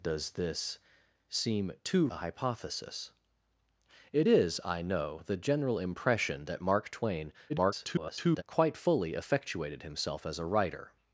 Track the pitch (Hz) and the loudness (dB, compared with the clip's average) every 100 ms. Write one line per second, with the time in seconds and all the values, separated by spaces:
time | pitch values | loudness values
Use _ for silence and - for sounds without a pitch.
0 | 87 78 - - 87 80 - - _ _ | -2 -4 -4 -4 -4 -4 -6 -10 _ _
1 | _ _ _ - 123 104 95 - - 190 | _ _ _ -4 0 0 -2 -6 0 4
2 | 147 82 85 - 127 117 - - - - | 4 0 -6 -2 -4 -2 -6 -8 -8 -12
3 | - _ _ _ _ _ _ _ _ - | -14 _ _ _ _ _ _ _ _ -20
4 | - 143 170 214 87 - 92 85 87 92 | 0 4 6 6 6 0 -4 -2 0 0
5 | 76 78 78 98 139 147 135 110 90 87 | 0 -6 -6 -2 2 2 2 0 -2 0
6 | 131 113 - 71 73 - 92 101 - - | 2 2 0 -4 -6 -4 2 2 2 -2
7 | 113 82 78 - - - 92 - - - | -2 0 -4 -12 -4 2 2 2 -4 -4
8 | - - 175 160 - - 160 - - 151 | -4 -2 0 0 0 2 2 2 0 2
9 | 82 82 - 139 - 87 73 69 76 73 | 0 -4 0 -2 -2 -6 -4 -6 -10 -6
10 | - 76 82 78 82 104 92 71 - _ | -4 -4 -6 -6 0 2 2 -4 -14 _
11 | _ | _